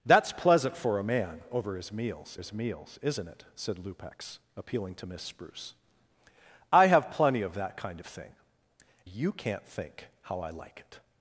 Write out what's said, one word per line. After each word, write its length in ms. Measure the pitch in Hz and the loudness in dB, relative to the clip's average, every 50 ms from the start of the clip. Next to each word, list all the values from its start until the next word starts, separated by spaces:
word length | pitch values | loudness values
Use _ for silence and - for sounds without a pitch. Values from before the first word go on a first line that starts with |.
| _ | _
"That's 260 | 120 165 214 214 - | 8 8 8 8 2
pleasant 440 | - - - 180 170 165 120 131 - | -12 2 6 8 8 8 6 0 -4
for 220 | - - 120 104 | 0 0 2 2
a 60 | 98 101 | 2 2
man 380 | 110 123 123 98 87 80 80 - - | 2 0 0 0 -2 -6 -12 -12 -4
over 240 | 123 123 98 104 95 | -4 -4 -2 -2 -6
his 160 | 90 87 - | -6 -8 -8
meals 460 | 104 107 120 113 92 76 71 - - | -6 -4 -4 -4 -4 -6 -12 -14 -12
his 160 | - 90 - | -12 -12 -10
meals, 460 | 104 107 117 117 98 73 73 - - - | -6 -4 -4 -4 -4 -6 -10 -18 -16 -6
isn't 260 | - 143 143 - 90 | -4 -4 -4 -4 -8
it?" 180 | 85 - - - - _ | -8 -12 -18 -20 -20 _
said 220 | - - - 98 | -8 -6 -6 -6
Lupex, 640 | 90 90 98 90 - - 80 - - - - - - _ _ _ | -6 -8 -10 -10 -10 -12 -14 -12 -14 -16 -16 -16 -18 _ _ _
appealing 400 | - - - - 117 98 92 90 | -16 -10 -6 -4 -4 -4 -4 -8
to 120 | - - | -10 -10
Miss 160 | 90 90 85 - | -10 -10 -10 -12
Spruce. 520 | - - - 87 78 - - - - - _ _ _ _ _ _ _ _ _ _ - _ _ - - - - _ _ | -14 -14 -14 -18 -16 -14 -14 -16 -16 -16 _ _ _ _ _ _ _ _ _ _ -20 _ _ -20 -20 -20 -20 _ _
"I 160 | - 180 190 | 8 8 8
have 240 | 190 185 156 - - | 10 8 6 4 2
plenty 300 | - - 156 139 131 117 | 2 4 4 4 4 2
of 140 | 101 90 80 | -2 -2 -4
that 220 | 98 98 92 - | -4 -6 -6 -6
kind 220 | - - 101 85 | -8 -8 -8 -8
of 80 | 82 87 | -10 -14
thing, 300 | - - 87 65 - - _ _ _ _ _ _ _ _ _ - _ _ _ _ | -14 -14 -14 -16 -16 -18 _ _ _ _ _ _ _ _ _ -20 _ _ _ _
you 280 | 92 90 107 143 190 214 | -14 -8 -4 -4 -4 -4
can't 320 | - - 117 101 - - | -2 -4 -4 -4 -4 -8
think 440 | - - - 87 73 - - - - _ _ _ | -10 -8 -8 -8 -8 -12 -20 -20 -20 _ _ _
how 160 | - 95 90 | -8 -6 -6
I 100 | 87 80 | -6 -8
like 280 | 82 80 - - _ - | -8 -12 -14 -16 _ -20
it." 200 | - _ - - _ _ _ _ | -20 _ -20 -20 _ _ _ _